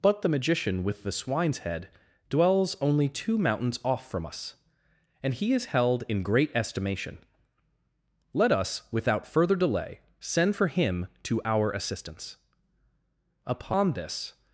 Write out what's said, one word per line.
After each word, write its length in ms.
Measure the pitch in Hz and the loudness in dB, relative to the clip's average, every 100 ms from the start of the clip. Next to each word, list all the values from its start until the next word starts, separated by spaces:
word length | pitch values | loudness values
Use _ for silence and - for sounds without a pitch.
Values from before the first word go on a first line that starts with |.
But 220 | 196 202 | 4 4
the 60 | 180 | 0
magician 540 | 147 131 165 - 92 | 2 2 0 0 0
with 200 | 92 98 | -2 -4
the 80 | 101 | -6
swine's 480 | - - 139 170 - | -6 -4 0 0 -2
head 300 | 85 82 90 - _ _ _ | -4 -6 -8 -20 _ _ _
dwells 460 | 143 175 190 185 - | 2 4 4 0 0
only 260 | 143 147 143 | 2 2 2
two 300 | - - 226 | -2 -2 0
mountains 420 | 156 107 123 117 | 2 2 -2 -2
off 240 | 127 131 - | -2 -2 -2
from 160 | 92 | -6
us, 320 | 80 - - - _ _ _ _ _ _ | -6 -10 -14 -16 _ _ _ _ _ _
and 120 | 135 | -6
he 180 | 123 208 | -2 0
is 140 | 262 - | 0 0
held 380 | 131 123 123 - | 2 2 0 0
in 160 | 104 | -2
great 300 | 92 117 151 | 2 2 2
estimation; 680 | 120 - - 98 98 - 90 _ _ _ _ _ _ _ _ _ _ _ | 0 -2 -2 -2 -4 -8 -12 _ _ _ _ _ _ _ _ _ _ _
let 180 | 147 233 | 0 2
us, 380 | 117 92 - _ | 2 0 -6 _
without 340 | 113 120 107 | -2 0 0
further 300 | - 156 170 | 0 0 2
delay, 460 | 190 175 95 85 - _ _ | 2 2 0 -4 -12 _ _
send 380 | - - 180 202 | -4 2 2 2
for 100 | 185 | 0
him 400 | 185 120 90 90 _ | 2 0 0 -4 _
to 180 | - 113 | -2 -2
our 260 | 110 110 107 | 2 2 2
assistance.' 640 | 98 - 98 - 80 - - _ _ _ _ _ _ _ _ _ _ | -2 -6 -8 -10 -14 -16 -18 _ _ _ _ _ _ _ _ _ _
"Upon 480 | - 123 - 190 196 | -8 -8 -2 0 0
this 420 | 101 80 - - _ _ | 0 -6 -10 -12 _ _